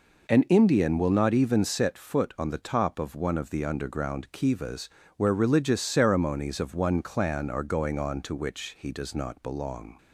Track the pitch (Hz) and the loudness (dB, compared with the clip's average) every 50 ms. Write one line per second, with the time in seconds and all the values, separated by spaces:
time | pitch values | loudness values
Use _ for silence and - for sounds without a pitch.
0 | _ _ _ _ _ - 113 123 139 - 180 208 226 196 143 104 85 78 82 82 | _ _ _ _ _ 4 6 6 6 6 6 6 8 6 6 4 4 4 2 2
1 | 90 90 95 104 107 110 107 127 131 120 120 107 98 - - - 120 90 - - | 2 4 4 4 4 4 4 2 2 4 2 2 2 0 0 0 0 0 -2 -6
2 | - - - 143 107 - - - 80 78 73 73 _ - - 120 107 85 - - | -14 -4 -2 -2 -2 -2 -4 -6 -6 -4 -4 -6 _ -4 -2 0 0 0 -2 -4
3 | 80 71 - 73 85 87 87 80 71 - - 78 73 76 78 69 71 65 - 78 | -8 -8 -6 -4 -2 -2 0 -2 -4 -4 -4 -4 -4 -2 -4 -4 -6 -6 -4 -6
4 | 71 69 69 69 65 _ - - 143 135 127 92 76 60 62 - - - _ _ | -4 -4 -6 -8 -10 _ -8 -2 -2 -2 -2 -2 -6 -10 -10 -12 -12 -16 _ _
5 | - _ _ - 104 104 101 98 113 117 139 156 139 139 120 - - - - 147 | -20 _ _ 0 0 2 2 2 2 4 4 2 4 2 0 0 0 -2 2 2
6 | 123 110 98 90 87 76 71 69 71 71 69 - 82 67 73 85 90 90 90 85 | 4 4 4 2 2 0 -2 -4 -6 -6 -4 -6 -6 -6 -2 -2 0 0 0 -2
7 | - - - 120 101 82 76 71 71 71 60 69 76 71 - 80 78 76 73 71 | -2 -4 -4 -4 -2 -2 -2 -4 -4 -4 -6 -6 -4 -4 -2 -2 -2 -2 -2 -4
8 | 71 71 69 69 - - 76 71 76 67 - - - - - _ - 69 64 71 | -4 -4 -6 -8 -8 -8 -8 -6 -6 -8 -8 -10 -14 -14 -14 _ -10 -10 -8 -8
9 | 71 - - 73 67 64 62 _ - 64 65 71 71 69 64 58 53 57 58 _ | -10 -8 -6 -6 -6 -8 -10 _ -10 -10 -8 -6 -6 -8 -8 -10 -14 -18 -20 _
10 | _ _ | _ _